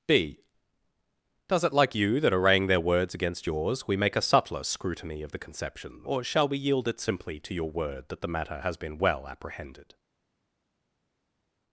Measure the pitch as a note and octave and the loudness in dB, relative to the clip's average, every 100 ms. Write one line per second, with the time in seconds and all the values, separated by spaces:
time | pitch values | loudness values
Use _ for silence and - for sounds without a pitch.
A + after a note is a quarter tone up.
0 | - C#3+ D#2 - _ _ _ _ _ _ | 4 2 2 -8 _ _ _ _ _ _
1 | _ _ _ _ _ F3+ E3 C#3 C#3 A2 | _ _ _ _ _ 0 2 4 4 4
2 | G2+ B2+ D3 F#2 F#2+ F#2+ F#2+ F2+ E2+ F2 | 2 4 4 4 6 6 6 4 4 2
3 | F2+ F2+ F2 E2+ - D#2 E2+ B2+ - G2 | 2 -2 -4 -2 -4 -2 -2 -2 -2 0
4 | G2+ - - C3+ - D2+ - - F#2+ E2+ | 2 0 4 4 4 -6 -6 -4 -4 -6
5 | E2+ D#2 D2+ - - D2+ D2+ - D2 A#1+ | -8 -8 -8 -10 -12 -8 -10 -8 -16 -14
6 | C#3 C3+ B2 D#3+ C#3+ C#3+ C#3 C3+ A#2 - | -4 -4 0 0 0 0 0 0 0 -2
7 | - F#2 - D#2 - F2 D#2+ D#2+ D2+ C2+ | -4 -4 -6 -12 -6 -4 -4 -4 -4 -6
8 | C2+ - E2+ E2 D#2 D2 E2+ E2+ D#2+ D2+ | -10 -8 -4 -4 -6 -6 -6 -6 -10 0
9 | F#2 C#2+ C#2 C2 D2 - C#2+ C#2 - _ | 2 2 -6 -12 -12 -12 -14 -16 -20 _
10 | _ _ _ _ _ _ _ _ _ _ | _ _ _ _ _ _ _ _ _ _
11 | _ _ _ _ _ _ _ | _ _ _ _ _ _ _